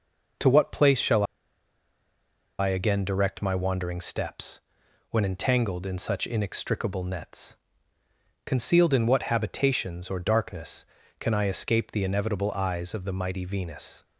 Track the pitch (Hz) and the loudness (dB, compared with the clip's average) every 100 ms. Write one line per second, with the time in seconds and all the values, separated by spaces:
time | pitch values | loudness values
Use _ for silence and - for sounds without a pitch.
0 | _ _ _ _ 135 139 - - 143 135 | _ _ _ _ 6 6 4 4 4 4
1 | - 110 101 _ _ _ _ _ _ _ | 2 2 0 _ _ _ _ _ _ _
2 | _ _ _ _ _ - 98 95 104 101 | _ _ _ _ _ -2 0 2 2 0
3 | 95 95 98 - 98 95 95 92 87 87 | 0 2 0 0 -2 0 0 -2 -2 -2
4 | - - 85 - - - _ _ _ _ | -4 -2 -6 -6 -8 -8 _ _ _ _
5 | _ 113 101 92 - 127 107 90 95 92 | _ 0 0 0 2 2 2 -2 -4 -4
6 | - 101 - 113 101 - - 110 101 95 | -2 -2 -2 -2 -2 -2 -2 -2 -2 -2
7 | 90 90 - - - - _ _ _ _ | -4 -6 -8 -6 -6 -8 _ _ _ _
8 | _ _ _ _ - 127 - 175 170 131 | _ _ _ _ -4 0 4 4 4 4
9 | 113 131 - 117 104 - 139 135 92 87 | 4 2 2 -2 -2 0 0 0 -4 -8
10 | 87 95 87 110 - 85 73 - - _ | -6 -4 2 0 0 -8 -6 -6 -8 _
11 | _ _ - 107 101 95 - 113 - 107 | _ _ -2 0 0 0 2 0 0 -2
12 | 95 98 104 98 101 98 95 90 90 104 | 0 0 -2 -2 -2 -2 -2 -2 -4 -4
13 | 95 95 92 92 90 98 85 73 - - | -4 -4 -4 -4 -4 -4 -4 -6 -8 -8
14 | _ | _